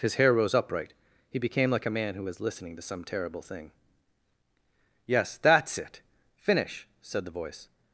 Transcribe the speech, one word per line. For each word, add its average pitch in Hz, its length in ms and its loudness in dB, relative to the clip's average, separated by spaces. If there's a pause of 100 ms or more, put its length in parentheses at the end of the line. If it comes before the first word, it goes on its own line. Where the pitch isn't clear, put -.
His 113 140 -2
hair 135 180 6
rose 110 220 2
upright: 92 400 -2 (340)
he - 80 -6
became 127 320 0
like 120 160 0
a 113 60 0
man 107 240 -4
who 95 80 -6
was 90 160 -6
listening 95 360 -6
to 85 60 -14
some 90 220 -10
terrible 85 400 -6
thing. 78 280 -12 (1300)
"Yes, 117 320 0
that's - 400 4
it! - 240 -12 (380)
finish!" - 500 0 (140)
said 95 240 -6
the 85 40 -12
voice. 82 380 -10 (260)